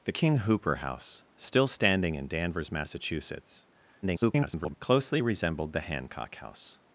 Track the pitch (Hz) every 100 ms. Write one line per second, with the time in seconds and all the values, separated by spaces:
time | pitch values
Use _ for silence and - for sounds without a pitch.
0 | - - 160 147 104 107 - 69 67 65
1 | - - _ - - 127 135 - 101 95
2 | 87 76 69 82 87 82 76 78 76 78
3 | - 80 - 69 - - - _ _ _
4 | 95 87 117 143 - 80 80 - - 131
5 | - 139 120 101 85 78 76 78 80 71
6 | 64 - 57 - 55 - - - _